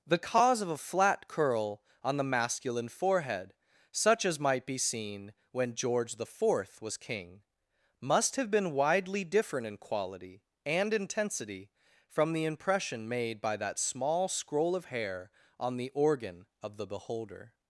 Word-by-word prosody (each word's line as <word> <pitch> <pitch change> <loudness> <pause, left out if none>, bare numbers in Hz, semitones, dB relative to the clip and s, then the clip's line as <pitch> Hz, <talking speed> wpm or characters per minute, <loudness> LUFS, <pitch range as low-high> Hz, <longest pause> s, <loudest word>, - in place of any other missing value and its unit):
The 175 - +4
cause 235 +5 +5
of 200 - -3
a 155 -3 -3
flat 195 +2 +3
curl 110 -9 0 0.2
on 135 +3 0
the 140 - +1
masculine 120 -1 0
forehead, 185 - 0 0.4
such 225 0 +5
as 170 -5 +1
might 135 -3 +2
be 130 -1 -5
seen 105 -5 -2 0.2
when 125 -2 -2
George 120 0 0
the - - -6
Fourth 215 - 0
was 110 -1 -5
king, 100 -5 -9 0.6
must 150 - +4
have 270 -4 -1
been 200 -6 +2
widely 190 +8 +3
different 190 - 0
in 105 -1 -9
quality 95 -2 -7 0.2
and 185 +9 +2
intensity 195 - -2 0.4
from 155 +1 +2
the 160 0 0
impression 155 - -1
made 115 -2 -3
by 110 0 -1
that 105 - -4
small 155 +8 +1
scroll 170 -2 0
of 180 -2 -4
hair 100 -7 -5 0.3
on 125 +1 -3
the 125 +1 -5
organ 130 - 0 0.2
of 105 -1 -10
the 105 - -6
beholder. 115 +4 -9
130 Hz, 155 wpm, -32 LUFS, 110-180 Hz, 0.6 s, cause